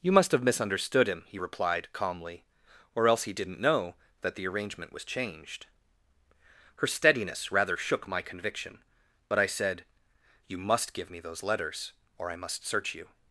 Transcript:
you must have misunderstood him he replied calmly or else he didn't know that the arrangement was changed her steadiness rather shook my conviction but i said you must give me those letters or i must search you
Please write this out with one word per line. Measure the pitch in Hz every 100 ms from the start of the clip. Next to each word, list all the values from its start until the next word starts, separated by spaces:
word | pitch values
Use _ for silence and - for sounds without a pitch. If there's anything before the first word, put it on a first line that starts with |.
you | 180
must | 190 170
have | 135
misunderstood | 123 - 107 95 - 135 113
him | 87 -
he |
replied | 98 90 - 90 87 -
calmly | - 95 87 85 87 _ _ _ - _
or | - 113
else | 113
he | -
didn't | 95 92 92
know | 127 147 87 - _ _
that | 92
the | - 92
arrangement | 101 104 - 82
was | -
changed | - 127 120 80 73 - - _ _ _ _ _ _ _ _ - - -
her | 151
steadiness | - 156 139 95 - -
rather | 98 98
shook | 90 - 139 -
my | 90
conviction | - 90 101 - - - _ _ _ _ _
but | 101
i |
said | 98 - 98 87 - _ _ _ _ _ _
you | 90
must | 98 117 -
give | - 87
me | 87
those | 85 82
letters | 98 107 80 - - _ _ _
or | 87
i |
must | 85 90 -
search | - 104 -
you | 85 82 _ _